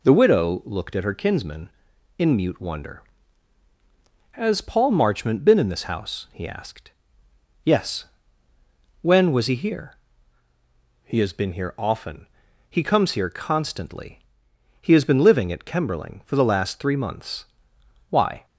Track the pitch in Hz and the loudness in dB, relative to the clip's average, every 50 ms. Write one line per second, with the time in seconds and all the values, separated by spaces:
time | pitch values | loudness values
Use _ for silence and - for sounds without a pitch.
0 | _ 131 139 196 254 220 131 92 85 85 87 92 - - 101 95 87 - - 98 | _ 6 6 8 8 6 6 4 4 0 -2 -4 -6 -8 -8 -6 -6 -4 -6 -4
1 | 92 104 98 - - 202 208 156 98 80 78 80 82 - _ _ _ _ _ _ | -4 -4 -6 -2 -2 0 0 0 -2 -6 -10 -10 -14 -16 _ _ _ _ _ _
2 | _ _ _ - 175 165 139 101 90 90 87 - 90 87 78 76 69 - - - | _ _ _ 0 2 2 2 2 0 -2 -4 -6 -8 -8 -8 -8 -10 -14 -16 -18
3 | _ _ _ _ _ _ _ _ _ _ _ _ _ _ _ _ _ _ _ _ | _ _ _ _ _ _ _ _ _ _ _ _ _ _ _ _ _ _ _ _
4 | _ _ _ _ _ _ - - 233 226 214 - - - - 226 247 285 226 160 | _ _ _ _ _ _ -10 -4 0 0 0 0 -4 -2 0 0 2 2 2 2
5 | 120 104 101 - - 117 110 104 143 190 226 202 131 95 85 - - - 87 - | 2 2 0 0 -2 -2 -2 2 4 4 4 6 4 -2 -4 -6 -8 -8 -10 -10
6 | - - - - - _ - - - - - - - - - - _ - _ _ | -10 -12 -14 -14 -16 _ -14 -12 -12 -10 -12 -14 -16 -18 -20 -20 _ -20 _ _
7 | _ _ _ _ _ _ _ _ _ _ _ _ _ - 151 104 - - - - | _ _ _ _ _ _ _ _ _ _ _ _ _ 2 2 2 0 -6 -10 -10
8 | - _ _ _ _ _ _ _ _ _ _ _ _ _ _ _ _ _ _ _ | -12 _ _ _ _ _ _ _ _ _ _ _ _ _ _ _ _ _ _ _
9 | - 170 180 190 185 175 135 123 110 131 131 123 160 214 - - - 135 _ _ | 2 4 6 6 6 4 2 0 0 0 -2 -2 -4 -6 -8 -8 -12 -18 _ _
10 | _ _ _ _ _ _ _ _ _ _ _ _ _ _ _ _ _ _ _ _ | _ _ _ _ _ _ _ _ _ _ _ _ _ _ _ _ _ _ _ _
11 | _ _ - 113 104 95 - - 104 95 87 95 92 87 - - 110 107 110 - | _ _ -2 0 0 -2 -2 -4 -6 -4 -4 -6 -8 -8 -6 -4 -2 -2 -2 -2
12 | - 85 78 78 90 _ _ _ _ _ _ _ _ _ - 175 151 - 208 214 | -4 -14 -14 -14 -20 _ _ _ _ _ _ _ _ _ -4 -4 0 2 2 2
13 | 196 - - 110 92 87 _ - - - 156 156 156 - - - 85 - - - | 2 2 0 -2 -4 -4 _ -10 -6 -4 -2 -2 -2 -6 -8 -10 -10 -10 -12 -14
14 | - - - _ _ _ _ _ _ _ _ _ _ _ _ _ _ - 165 156 | -14 -16 -18 _ _ _ _ _ _ _ _ _ _ _ _ _ _ 4 4 4
15 | 131 - 139 131 156 214 208 135 95 87 87 - - - - 175 170 104 90 78 | 6 4 2 6 6 6 4 4 0 -4 -6 -8 -10 -8 -6 -6 -4 -4 -6 -8
16 | - - - 98 - _ 143 139 131 113 104 95 95 - - _ - 139 139 139 | -8 -12 -16 -18 -10 _ 0 2 2 2 2 0 -2 -4 -8 _ -4 -4 -2 -2
17 | 123 95 - - - - - - - _ _ _ _ _ _ _ _ _ _ _ | -4 -6 -8 -12 -14 -14 -14 -14 -14 _ _ _ _ _ _ _ _ _ _ _
18 | _ _ - 139 101 - - - _ _ _ | _ _ 0 0 0 0 -4 -12 _ _ _